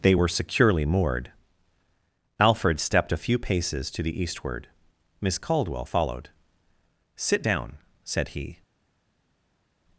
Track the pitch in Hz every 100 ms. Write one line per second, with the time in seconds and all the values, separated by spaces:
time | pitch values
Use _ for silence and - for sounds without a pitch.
0 | 98 90 87 - 90 - 120 85 73 95
1 | 80 62 62 - _ _ _ _ _ _
2 | _ _ _ - 107 113 92 78 - 92
3 | - 87 - 120 - 92 85 71 - -
4 | 80 85 87 - 69 60 - _ _ _
5 | _ _ 98 - - 160 95 64 60 90
6 | 76 62 - _ _ _ _ _ _ _
7 | _ - - 202 113 87 58 73 _ _
8 | - - - - 67 - _ _ _ _
9 | _ _ _ _ _ _ _ _ _